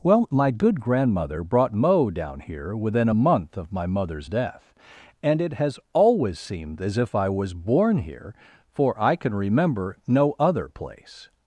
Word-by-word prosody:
Well, 210 +6 +5
my 140 0 +3
good 190 - +1
grandmother 105 - 0
brought 120 +6 +2
mo 165 - +4
down 80 -7 -8
here 85 +6 -10
within 110 +2 0
a 110 - +2
month 100 - +2
of 85 -4 -10
my 90 -3 -4
mother's 90 -5 -5
death, - - -5 0.5
and 155 +3 +2
it 175 -3 -3
has 145 -4 -3
always 205 - +4
seemed 80 -4 -10
as 100 +4 -4
if 120 -4 -1
I 95 -1 +1
was 95 -1 -3
born 140 - +2
here, 80 - -10 0.3
for 135 -5 0
I 160 - +4
can 130 -9 -4
remember 100 - 0
no 140 +3 +3
other 155 +5 +1
place. - - -16
110 Hz, 175 wpm, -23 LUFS, 90-145 Hz, 0.5 s, Well